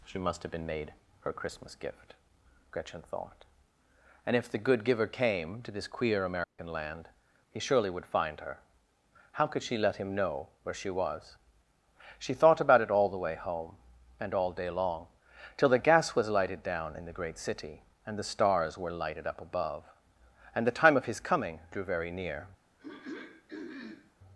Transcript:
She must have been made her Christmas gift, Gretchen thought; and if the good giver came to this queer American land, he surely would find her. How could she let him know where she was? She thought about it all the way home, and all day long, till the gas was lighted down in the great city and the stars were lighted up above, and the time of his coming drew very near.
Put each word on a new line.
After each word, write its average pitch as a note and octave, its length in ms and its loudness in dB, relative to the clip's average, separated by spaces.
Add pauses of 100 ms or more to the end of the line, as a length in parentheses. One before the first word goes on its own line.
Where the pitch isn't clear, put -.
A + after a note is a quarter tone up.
She - 140 -8
must F2+ 240 -2
have E2 80 -8
been E2 140 -6
made D#2 280 -6 (280)
her - 120 -6
Christmas - 420 -10
gift, - 400 -12 (560)
Gretchen - 300 -10
thought; - 440 -12 (800)
and A2+ 100 2
if A#2 140 0
the - 80 -4
good A2 260 2
giver A2 240 2
came G2+ 560 -2
to - 80 -10
this G2+ 160 -8
queer G#2+ 380 0
American F2 420 -4
land, D#2+ 420 -8 (420)
he - 80 -8
surely A2+ 300 2
would F2 160 -6
find D#2+ 340 -2
her. - 200 -10 (760)
How D3+ 140 0
could D3 160 -6
she A#2+ 140 -4
let G#2 200 2
him G2 180 -6
know E2+ 340 -2 (140)
where F2+ 120 -8
she - 140 -8
was? F2+ 480 -6 (840)
She - 140 -6
thought D#3+ 280 8
about C#3 200 10
it G#2+ 100 -2
all G2+ 180 6
the F#2+ 80 -4
way E2+ 180 -2
home, E2+ 420 -8 (420)
and G#2 140 -6
all F#2 180 2
day F2+ 180 -4
long, E2+ 380 -2 (500)
till C#3+ 120 6
the B2 100 6
gas D#3+ 360 6
was A2 140 2
lighted F#2+ 340 0
down D#2+ 320 -6
in E2+ 100 -10
the E2+ 80 -10
great E2 240 -8
city D#2 440 -8 (240)
and G#2+ 120 -8
the G2+ 60 -4
stars F2+ 540 2
were F2 140 -6
lighted D#2+ 360 -6
up D#2+ 140 -8
above, D#2+ 420 -6 (720)
and A#2 100 2
the A#2+ 60 6
time D3+ 260 6
of - 80 2
his A2 140 -4
coming G2 400 -2 (120)
drew G2+ 120 -4
very E2+ 280 -2
near. F2 360 -6 (1900)